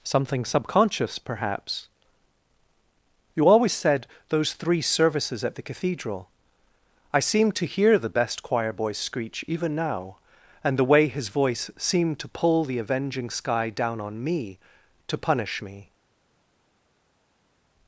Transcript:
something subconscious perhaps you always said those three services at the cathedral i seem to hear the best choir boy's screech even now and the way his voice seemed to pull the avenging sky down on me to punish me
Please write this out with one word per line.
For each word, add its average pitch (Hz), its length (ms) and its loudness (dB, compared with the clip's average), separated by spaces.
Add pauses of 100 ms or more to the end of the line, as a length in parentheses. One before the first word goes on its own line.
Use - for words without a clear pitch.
something 135 420 -2
subconscious - 720 0
perhaps - 680 -6 (1500)
you 151 120 4
always 220 260 8
said 143 340 0 (220)
those 156 240 0
three 170 280 -2
services 147 640 0
at 117 120 -4
the - 60 -12
cathedral 123 640 -6 (880)
i 143 60 6
seem 214 340 4
to - 120 -2
hear 208 320 4
the 110 120 -2
best - 340 -2
choir 113 300 0
boy's 107 240 -4
screech - 500 -8
even 160 280 -4
now 107 420 -6 (460)
and 135 140 2
the 131 60 4
way 147 240 6
his 135 220 -6
voice 135 480 -2
seemed 165 420 0
to - 80 -10
pull 165 380 2
the 131 120 -4
avenging 131 520 -4
sky 113 400 -2
down 117 300 -2
on 107 240 -8
me 131 360 -4 (480)
to - 100 -4
punish 127 460 -2
me 98 260 -14 (2000)